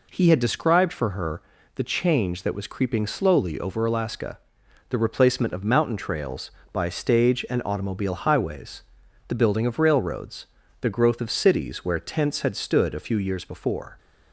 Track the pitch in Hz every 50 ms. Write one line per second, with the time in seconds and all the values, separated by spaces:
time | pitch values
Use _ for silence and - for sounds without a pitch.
0 | _ _ - - 180 165 165 127 120 117 - - - 165 165 175 185 175 - -
1 | 123 104 87 95 87 80 78 82 _ _ _ _ _ _ _ - 131 - - -
2 | - 180 160 131 101 90 87 - - 104 - - - - - - 131 120 - 110
3 | 107 104 - - 196 190 185 147 98 87 76 - - 95 - 113 113 113 113 113
4 | 113 110 - - - - - - _ _ _ _ _ _ - - _ _ - 110
5 | 113 107 - - 131 127 - - 120 - - 92 95 104 120 147 156 87 113 98
6 | - - 90 76 73 67 65 - - - - - - _ - 104 87 87 - -
7 | - - 120 117 120 123 127 - - - 131 123 - - 101 98 98 98 92 95
8 | 101 95 90 - - 156 151 131 95 78 78 - - - - - - _ - _
9 | _ _ _ _ _ - 131 113 120 107 101 110 117 120 117 - 160 156 151 131
10 | 90 85 65 52 50 - - - - _ _ _ _ _ _ _ - 117 98 120
11 | 117 120 117 - 117 110 - - - 196 160 87 69 62 - - - 90 85 82
12 | _ - - 160 151 147 - - - 131 104 - - - - 139 95 78 - -
13 | - - 117 104 98 95 95 90 - _ - - - 123 104 76 - - - -
14 | _ _ _ _ _ _